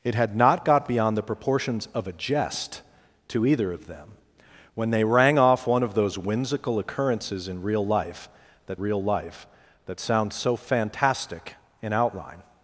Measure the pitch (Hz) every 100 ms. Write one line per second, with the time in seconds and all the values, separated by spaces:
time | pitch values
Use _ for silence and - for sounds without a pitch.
0 | 120 110 113 104 123 175 - 143 - 120
1 | 110 107 104 107 - 135 - 113 - 123
2 | 95 85 - 147 87 - - - - _
3 | _ _ - 117 120 143 95 85 - 78
4 | - - _ _ _ - - - 113 110
5 | 110 120 135 151 127 127 - 123 120 104
6 | 101 95 92 110 131 139 - 113 - -
7 | 135 110 - 98 90 90 98 107 101 107
8 | 85 90 - - - _ - 95 101 104
9 | 98 98 85 - - _ _ _ - 92
10 | - 113 104 - 123 120 - 123 107 -
11 | 139 127 - 82 - - _ _ 110 107
12 | 120 95 78 85 - _